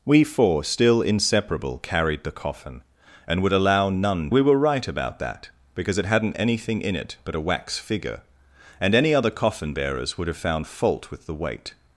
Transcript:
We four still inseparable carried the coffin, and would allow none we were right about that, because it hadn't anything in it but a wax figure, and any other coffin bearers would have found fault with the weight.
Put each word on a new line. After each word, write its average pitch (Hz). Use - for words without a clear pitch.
We 151
four 92
still 117
inseparable 87
carried 80
the 78
coffin, 69
and 90
would 95
allow 98
none 92
we 131
were 139
right 143
about 67
that, -
because 92
it 92
hadn't 107
anything 113
in 95
it -
but 80
a 80
wax -
figure, 67
and 98
any 151
other 117
coffin 80
bearers 69
would 85
have 82
found 80
fault -
with -
the 80
weight. 73